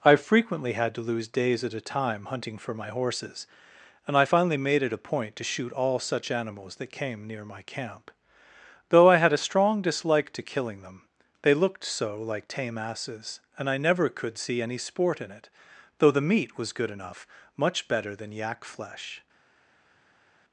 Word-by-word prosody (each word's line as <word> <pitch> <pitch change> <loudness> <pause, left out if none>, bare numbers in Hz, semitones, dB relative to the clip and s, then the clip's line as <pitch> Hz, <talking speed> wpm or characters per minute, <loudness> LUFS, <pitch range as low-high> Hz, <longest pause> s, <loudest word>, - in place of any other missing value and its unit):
I 145 0 +11
frequently 170 - +2
had 115 -1 -1
to 120 - -6
lose 115 -1 -3
days 125 0 0
at 120 -2 -4
a 110 - -7
time 115 -7 -3
hunting 120 -4 -8
for 120 +4 -8
my 110 -1 -10
horses, 125 +1 -4 0.6
and 145 -1 +1
I 140 - +8
finally 170 +2 +3
made 140 +1 +2
it 125 -4 -1
a - - -3
point 105 0 -5
to - - -9
shoot 120 +1 -4
all 130 -1 0
such - - -4
animals 105 -6 -6
that 130 -1 -10
came 115 -7 -7
near 110 -1 -11
my 100 -2 -16
camp; - - -11 0.8
though 170 +2 +11
I 180 - +9
had 165 -2 +5
a - - +5
strong 200 +6 +2
dislike 160 -3 +1
to - - -8
killing 115 -8 -6
them 95 0 -19 0.4
they 145 - +6
looked 190 +6 0
so 105 0 -4
like 110 -2 -6
tame 120 -4 -6
asses 110 0 -8 0.2
and 140 -2 -3
I 135 - +1
never 170 +5 +3
could 115 -1 -8
see 120 +1 -3
any 120 +2 -5
sport 175 +6 -2
in - - -10
it, - - -20 0.5
though 150 - +8
the 140 0 +1
meat 200 +9 +1
was 115 -3 -5
good 115 -3 -3
enough 100 -2 -14 0.3
much - - 0
better 105 -2 -2
than 105 0 -13
yak 110 +2 -7
flesh. - - -12
120 Hz, 190 wpm, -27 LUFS, 110-145 Hz, 0.8 s, I